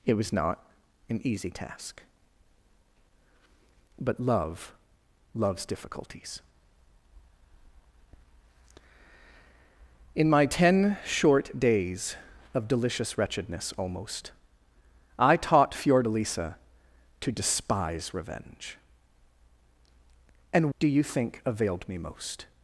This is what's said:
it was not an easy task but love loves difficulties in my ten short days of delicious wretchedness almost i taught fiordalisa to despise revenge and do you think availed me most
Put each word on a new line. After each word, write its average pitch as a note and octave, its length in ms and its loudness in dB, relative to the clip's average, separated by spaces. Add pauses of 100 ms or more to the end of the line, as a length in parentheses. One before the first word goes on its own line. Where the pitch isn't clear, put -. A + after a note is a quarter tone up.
it A#2+ 100 4
was G#2+ 180 -2
not E2+ 260 0 (500)
an A2+ 140 -4
easy G2 280 -4
task - 500 -14 (2000)
but B2+ 200 -4
love F#2+ 540 -2 (600)
loves G2 280 -2
difficulties - 800 -12 (3750)
in D#3 120 4
my D3 200 6
ten F#3+ 580 4
short - 540 4
days G2+ 560 2 (400)
of A2+ 120 -2
delicious A#2+ 520 -2
wretchedness F#2 580 -4
almost F#2 540 -8 (880)
i D3 180 6
taught D#3 380 4
fiordalisa A2 800 0 (640)
to - 120 -2
despise F2+ 800 -2
revenge - 680 -12 (1700)
and D#3+ 280 2
do D#3+ 80 2
you C#3+ 160 4
think B2 420 -4
availed G#2 440 -2
me F#2 80 -6
most - 480 -12 (180)